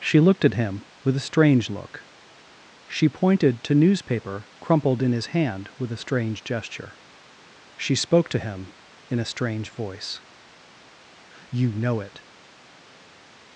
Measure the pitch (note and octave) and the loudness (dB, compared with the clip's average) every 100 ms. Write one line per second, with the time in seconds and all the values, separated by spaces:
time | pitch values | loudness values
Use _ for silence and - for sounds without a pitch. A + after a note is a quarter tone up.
0 | - D#3 E3+ G3 D3 G2+ A2 G2 - - | 4 4 6 4 2 2 -4 -6 -12 -4
1 | C3+ C3+ - - D3+ B2+ G#2+ G2 F2+ - | -2 -2 -2 4 6 4 2 -8 -12 -18
2 | - - - - - - - - - - | -20 -20 -20 -20 -20 -20 -20 -20 -12 0
3 | D#3 - F#3 F#3+ D3 A#2 - D3 E3+ G3 | 0 2 2 4 4 2 2 4 4 2
4 | - A#2 G2 G2 - - - D#3+ C#3 A#2+ | -2 -6 -4 -12 -14 -18 0 2 2 0
5 | B2+ A#2 - E3+ C#3+ F#2+ G2 - B2 A2+ | 0 0 -2 -2 -2 -4 -12 -10 -8 -8
6 | - B2+ A2+ A2 - A#2 - - G#2 - | -4 -4 -2 -6 -6 -8 -8 -14 -16 -18
7 | - - - - - - - - - C3 | -20 -20 -20 -20 -20 -20 -20 -10 -4 -2
8 | - E3+ E3 A#2+ A2 F#2+ G2 - - - | 2 2 2 -4 -6 -12 -14 -18 -20 -20
9 | - A#2+ A2+ - B2 A2 G#2+ - G#2 G2 | -6 -4 -4 -6 -6 -4 -8 -10 -10 -10
10 | - - - - - - - - - - | -14 -14 -18 -20 -20 -20 -20 -20 -20 -20
11 | - - - - - B2 B2 G#2+ B2 A2+ | -20 -20 -20 -20 -8 -2 0 0 -2 -2
12 | G2+ - - - - - - - - - | -6 -16 -20 -20 -20 -20 -20 -20 -20 -20
13 | - - - - - | -20 -20 -20 -20 -20